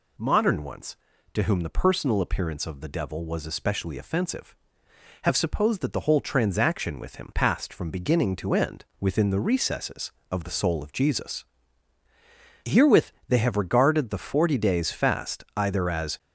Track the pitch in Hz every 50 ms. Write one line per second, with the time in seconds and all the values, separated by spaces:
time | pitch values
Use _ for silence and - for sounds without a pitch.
0 | _ _ _ - 107 131 156 208 226 202 110 76 73 71 53 50 - - - _
1 | _ _ _ _ _ _ _ 110 87 82 104 90 85 80 _ - - 185 180 -
2 | - 135 110 101 90 - - - 95 82 78 73 - 82 76 69 76 76 73 82
3 | 76 71 78 80 85 80 82 80 71 78 - - _ 101 101 - - 85 76 123
4 | - - - 170 185 - - - - - - _ _ _ _ _ _ _ _ _
5 | - - - - - - 127 - - 151 - - 208 233 220 180 - 104 - 98
6 | - - 156 139 - - - 139 113 101 87 101 117 156 170 - - 90 73 64
7 | 55 - - - - - - - 127 117 - - - - - - 92 82 76 92
8 | 90 131 165 170 131 98 95 - - 95 135 208 - - 50 - - _ _ _
9 | 98 95 - - 104 101 95 98 117 202 254 254 - - - - - - - -
10 | - - _ _ _ _ 90 90 80 - - - - 90 85 78 71 73 - -
11 | 135 151 131 - - - - - - _ _ _ _ _ _ _ _ _ _ _
12 | _ _ _ _ _ _ _ _ - - _ _ _ 110 123 220 285 302 233 170
13 | - - _ _ _ - 127 117 107 127 98 104 98 87 - 120 135 151 156 156
14 | 131 104 - 92 - - - 147 170 165 151 113 98 101 90 87 82 - - -
15 | - 131 92 - - - - - - _ _ 107 101 98 92 95 90 87 85 80
16 | 80 78 - - _ _